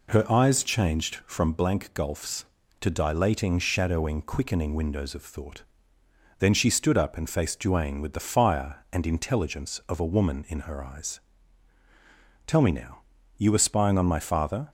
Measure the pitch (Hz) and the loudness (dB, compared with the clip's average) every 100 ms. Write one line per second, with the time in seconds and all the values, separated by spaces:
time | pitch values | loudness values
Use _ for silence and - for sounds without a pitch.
0 | - 107 - 113 135 131 - - 90 78 | 2 2 4 4 4 2 0 0 2 0
1 | - - - - 82 80 90 101 - - | -4 -10 -12 0 0 2 0 0 -6 -6
2 | 73 73 - - - _ _ _ - 82 | -6 -6 -10 -12 -12 _ _ _ -4 0
3 | 78 80 98 110 98 87 - - 92 85 | -2 2 0 2 0 0 0 -2 0 0
4 | 78 76 - - 131 90 76 78 78 71 | 0 -4 -4 -4 -2 -2 -2 -2 -2 -4
5 | 71 71 - - 69 - - _ _ _ | -8 -10 -14 -14 -14 -16 -20 _ _ _
6 | _ _ _ _ 98 104 120 - 156 123 | _ _ _ _ 2 4 2 2 2 2
7 | 71 - 80 - 80 - 101 90 76 69 | 0 -4 -4 -2 -2 -2 0 0 0 -4
8 | 73 - - 127 117 76 67 - _ 90 | -6 -8 -2 4 4 2 -4 -12 _ -2
9 | 82 82 - 120 78 76 71 - - 85 | 0 -2 0 -2 -2 -6 -10 -12 -8 -4
10 | 82 104 92 67 76 76 80 69 67 71 | 0 2 2 0 -6 -8 -8 -10 -12 -12
11 | - - _ _ _ _ _ _ _ _ | -12 -12 _ _ _ _ _ _ _ _
12 | _ - _ _ - 160 120 67 - - | _ -20 _ _ 0 4 4 2 -6 -20
13 | _ _ _ _ 104 104 - 107 101 95 | _ _ _ _ 2 4 2 4 4 4
14 | 87 78 - 82 76 101 147 | 2 0 0 -2 0 -4 -6